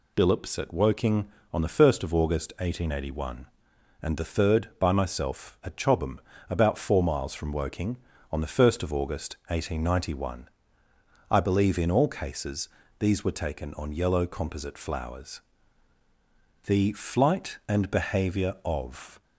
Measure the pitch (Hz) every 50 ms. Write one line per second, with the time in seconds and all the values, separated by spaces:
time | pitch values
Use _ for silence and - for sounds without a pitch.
0 | _ _ _ - 95 87 101 - - - - - 76 - - 82 101 110 104 -
1 | - 110 107 104 101 - - _ _ _ - 85 80 80 - - 151 139 - -
2 | - 82 85 82 82 80 82 78 - - - - 92 87 82 - 85 80 73 69
3 | 71 69 67 73 69 64 62 62 64 - _ _ _ _ _ _ _ _ _ _
4 | - 80 78 76 80 - - - 101 101 107 113 101 - - _ 92 90 92 98
5 | 95 87 - - 73 67 - - - - - _ - - - - - 139 135 87
6 | 73 65 64 - _ _ - - - - 90 85 113 107 - - - - 107 95
7 | 87 85 76 67 65 - - - 78 76 73 73 69 67 - - 85 107 127 123
8 | _ _ _ _ _ _ - 78 78 - - - 127 120 - - - 78 76 71
9 | 71 69 73 71 - - - _ _ - 85 82 80 - 85 78 80 85 90 90
10 | 87 - 73 67 67 64 62 62 - _ _ _ _ _ _ _ _ _ _ _
11 | _ _ _ _ _ _ - 101 92 101 92 98 101 98 87 90 85 85 90 113
12 | 147 - - - - 71 69 - - 73 69 - - _ _ _ _ _ _ _
13 | 107 104 104 90 - 101 - - 87 73 73 - - 73 - - 76 76 76 80
14 | 87 92 92 90 87 87 - - 85 78 - 73 71 73 - - - - 76 65
15 | 62 60 60 65 67 - - - _ _ _ _ _ _ _ _ _ _ _ _
16 | _ _ _ _ _ _ _ _ _ _ _ _ _ - 101 101 98 104 107 -
17 | - - - 123 131 151 185 185 190 - - - _ - 104 104 98 90 - 98
18 | - - - 98 95 92 90 101 92 92 98 - _ 87 80 71 64 62 64 -
19 | - - - - _ _ _